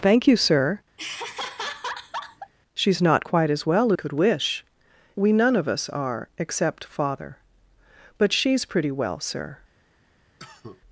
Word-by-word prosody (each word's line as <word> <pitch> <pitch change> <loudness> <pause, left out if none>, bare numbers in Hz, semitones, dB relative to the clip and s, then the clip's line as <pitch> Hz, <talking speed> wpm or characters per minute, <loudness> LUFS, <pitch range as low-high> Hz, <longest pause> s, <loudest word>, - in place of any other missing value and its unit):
'Thank 215 +5 +5
you, 270 - +9
sir, 165 -1 +3 1.9
she's 185 -3 +1
not 155 -4 +4
quite 165 -3 +2
as 145 +1 -2
well 205 +6 +3
could 150 -5 -2
wish 175 +11 +1 0.5
we 205 +1 +3
none 240 +3 +5
of 175 -9 0
us - - -1
are, 130 -6 -5
except 165 -2 -2
father 140 -3 -5 0.8
but 205 -2 +2
she's 265 +1 +3
pretty 160 -7 -1
well, 135 -3 -4
sir. - - -7
175 Hz, 120 wpm, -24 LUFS, 145-210 Hz, 1.9 s, you